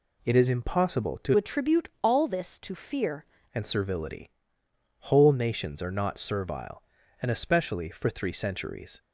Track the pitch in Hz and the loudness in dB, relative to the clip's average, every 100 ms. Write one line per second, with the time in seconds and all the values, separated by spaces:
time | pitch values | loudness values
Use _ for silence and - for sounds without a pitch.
0 | _ _ - 123 127 123 - 180 180 131 | _ _ 4 4 6 2 0 0 2 0
1 | 98 - - 202 196 - 269 330 - _ | -2 -4 2 2 2 -2 2 0 0 _
2 | 220 262 302 185 185 - - 185 - 285 | 2 2 2 -2 -6 -8 -8 -10 -6 -2
3 | 196 147 _ _ _ 120 107 107 95 90 | -2 -4 _ _ _ -6 -2 -2 0 -2
4 | 78 - - _ _ _ _ _ _ _ | -4 -10 -16 _ _ _ _ _ _ _
5 | - 139 147 135 117 110 85 73 90 98 | 4 8 8 6 0 -2 -6 -6 -4 -2
6 | 101 - - 101 90 69 57 - _ _ | -2 -2 -2 -2 -4 -8 -8 -16 _ _
7 | _ _ 120 117 - 170 - 90 82 - | _ _ -2 -2 2 0 2 -6 -6 -2
8 | 117 - 92 - 104 90 - 50 - - | -4 -2 -6 -2 -4 -4 -8 -10 -12 -14
9 | _ | _